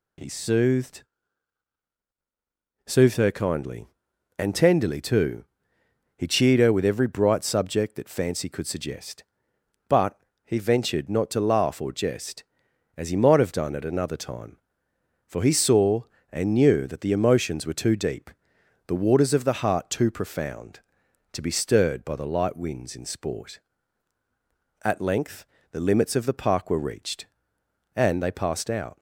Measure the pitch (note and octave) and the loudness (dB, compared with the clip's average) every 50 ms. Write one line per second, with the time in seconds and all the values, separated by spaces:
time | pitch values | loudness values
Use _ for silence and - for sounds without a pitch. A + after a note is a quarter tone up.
0 | _ _ _ - C#2+ C#2+ - - - A2+ A2+ A2+ A#2+ B2+ C3 B2+ B2+ - - - | _ _ _ -18 -14 -12 -12 -10 -2 0 2 4 4 4 2 0 -2 -6 -18 -20
1 | _ _ _ _ _ _ _ _ _ _ _ _ _ _ _ _ _ _ _ _ | _ _ _ _ _ _ _ _ _ _ _ _ _ _ _ _ _ _ _ _
2 | _ _ _ _ _ _ _ _ _ _ _ _ _ _ _ _ _ - - C3 | _ _ _ _ _ _ _ _ _ _ _ _ _ _ _ _ _ 0 4 6
3 | C3 B2 - - A2 G2+ - - G#2+ F#2 E2 D2+ C2+ B1+ A#1+ A1+ A1+ _ _ _ | 6 6 6 2 0 0 0 0 -2 -2 -2 -2 -6 -8 -12 -14 -16 _ _ _
4 | _ _ _ _ _ _ _ - G2 G2+ G2 - E3 F3 F3+ E3 A#2 E2+ C#2+ D2 | _ _ _ _ _ _ _ -4 -4 -4 2 4 6 6 6 4 2 0 -4 -6
5 | - - B2 A2 E2 C2+ A#1 A1+ - _ _ _ _ _ _ _ _ _ _ _ | -4 0 2 2 2 0 -4 -8 -16 _ _ _ _ _ _ _ _ _ _ _
6 | _ _ _ _ - E2+ - - B2 B2+ C3 A#2+ A#2+ A2+ G#2+ F#2+ F#2 G2+ G2+ A2+ | _ _ _ _ -6 -4 0 2 4 4 6 6 4 4 4 4 2 0 2 0
7 | C3 A2+ - G2+ G#2 G#2 A2 - - - - G#2+ F#2+ F#2 - G#2+ G#2+ - _ - | -2 -2 0 2 2 2 2 0 -2 -2 -2 -2 -2 0 -2 -2 -2 -2 _ -14
8 | - - - - F2 F2 F2+ - - E2+ - - D#2+ - - D#2+ - D2+ C2+ - | -14 -8 -6 -4 -4 -4 -4 -6 -8 -8 -8 -8 -8 -6 -8 -8 -8 -8 -10 -10
9 | - - - - _ _ _ _ _ _ _ _ _ _ _ _ _ _ C#3+ A#2+ | -14 -18 -18 -18 _ _ _ _ _ _ _ _ _ _ _ _ _ _ 2 2
10 | F#2+ G2+ - _ _ _ _ _ _ _ A2+ A2 G2 A#2 A#2 B2 A#2 - - D#2 | 2 0 -6 _ _ _ _ _ _ _ -6 -4 2 2 2 2 2 -2 -4 -4
11 | C#2+ G2 G#2 A2+ G#2+ - - A2+ G#2 G#2+ A2+ A2 F#2+ D2 - - D2+ C2+ C2 - | -4 -2 -2 -2 -2 0 -2 -2 0 2 2 2 2 0 -2 -6 -8 -8 -6 -4
12 | G#2 E2+ A#1+ - - - - - _ _ _ _ _ _ _ _ _ _ _ - | -6 -6 -6 -8 -12 -14 -16 -16 _ _ _ _ _ _ _ _ _ _ _ -10
13 | E2+ E2+ F2+ G2 A2+ C#3 D#3 D3 B2 F2+ - F2 D#2 D2 D2 C#2+ C#2+ D#2+ E2+ F#2 | -6 -4 0 4 6 6 6 6 4 2 0 -4 -4 -4 -6 -6 -6 -4 -4 -4
14 | F2+ E2 D#2+ D2+ - - A#1+ A#1+ A1 A1 - _ _ _ _ _ _ _ _ _ | -4 -4 -6 -10 -10 -12 -12 -12 -14 -16 -20 _ _ _ _ _ _ _ _ _
15 | _ _ _ _ _ _ - F2 G2+ C#3 D#3+ - - - B2 G#2 G2 G2+ G#2 A#2 | _ _ _ _ _ _ -6 0 0 2 2 2 2 4 6 6 6 4 2 -2
16 | A#2+ _ _ _ _ _ - E2 F#2 G#2 G#2+ A#2+ C#3 D3 G#2 D2 C2+ C2 - - | -4 _ _ _ _ _ -6 -4 -2 0 2 4 6 6 4 4 0 -6 -8 -6
17 | - G2 G2+ G2+ G#2+ A#2+ B2+ B2 - - E2 D#2 - D#2+ D#2+ - - A#2 A2+ G#2 | -2 -2 0 2 4 4 4 4 2 -2 -6 -6 -6 -6 -8 -2 0 0 0 2
18 | G2+ E2 C2+ - _ - _ _ _ _ _ _ _ _ _ _ _ - F2 F2+ | 0 -4 -4 -6 _ -20 _ _ _ _ _ _ _ _ _ _ _ -6 -4 0
19 | G2 A2 B2 C#3 C#3+ B2+ C#3+ C#3 B2 C3 A#2+ - - G#2+ F#2 E2+ - _ - - | 2 4 4 4 4 2 0 0 0 -2 -2 0 0 0 0 0 -2 _ -2 0
20 | A#2+ A2+ - - F#2+ - - F2+ D#2 C#2 A#1+ A1+ A#1 A1 - - _ _ _ _ | 0 0 0 -4 -10 -6 -6 -6 -6 -6 -8 -12 -16 -20 -20 -20 _ _ _ _
21 | _ _ _ _ _ _ - - D#2 F2 - - - - B2 A2 F#2 D#2+ C#2 - | _ _ _ _ _ _ -14 -8 -6 -4 -4 -4 0 2 4 4 4 2 0 -6
22 | - D#2+ D2+ C#2 C#2+ D2 E2 F2 F2+ F#2 - E2+ F2 E2 C#2+ B1 B1+ C2 - B1+ | -8 -8 -8 -6 -6 -4 -2 -2 -2 -2 -4 -6 -8 -8 -8 -8 -12 -14 -14 -14
23 | B1+ - - - - D#2 B1 G#1+ - - - - _ _ _ _ _ _ _ _ | -12 -12 -14 -8 -8 -8 -8 -8 -12 -16 -20 -20 _ _ _ _ _ _ _ _
24 | _ _ _ _ _ _ _ _ _ _ _ _ _ _ _ _ - G#2+ - - | _ _ _ _ _ _ _ _ _ _ _ _ _ _ _ _ -2 -2 -2 0
25 | F#2 F#2+ F#2 A#2 D3+ - - - - _ _ _ _ _ - D#2+ E2+ F#2+ G2+ A2 | 0 0 0 0 -2 -6 -12 -20 -20 _ _ _ _ _ -8 -2 2 4 4 4
26 | A2+ - - C3 A#2 C3 B2+ - - A2 F#2+ F2+ - - F2+ D#2 D2 C2+ A1 G1+ | 4 2 0 -2 -2 -2 -6 -2 0 0 0 0 0 -2 -2 -2 -2 -6 -8 -8
27 | _ - - - - _ _ _ _ _ _ _ _ _ _ _ _ _ _ - | _ -12 -12 -12 -14 _ _ _ _ _ _ _ _ _ _ _ _ _ _ 0
28 | B2+ G2+ F2 F2+ F2 F#2 F#2+ - G2 F2 D#2+ - - - A2+ A2 D#2 B1 - _ | 0 2 2 0 -2 -4 -4 -2 -4 -4 -4 -4 -6 -6 -6 -6 -6 -10 -12 _